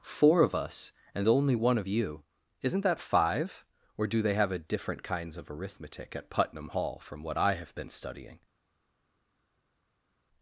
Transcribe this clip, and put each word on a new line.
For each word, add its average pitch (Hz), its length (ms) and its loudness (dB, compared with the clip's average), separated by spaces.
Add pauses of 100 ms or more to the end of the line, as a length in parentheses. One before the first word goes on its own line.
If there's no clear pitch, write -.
"Four 160 400 6
of 101 140 4
us, - 360 -4 (220)
and 101 140 2
only 131 280 4
one 120 240 2
of 95 120 -4
you. 95 360 -2 (380)
Isn't 151 200 0
that 185 180 0
five 92 640 0 (320)
or - 100 0
do 110 140 0
they 104 140 2
have 101 160 2
a 90 80 -2
different - 440 -6
kinds 85 340 -6
of 80 120 -12
arithmetic 78 680 -10
at - 140 -10
Putnam 80 400 -2
Hall 85 340 -4
from 76 200 -12
what 80 160 -4
I 98 160 2
have 87 200 -10
been - 160 -10
studying?" 64 500 -10 (2000)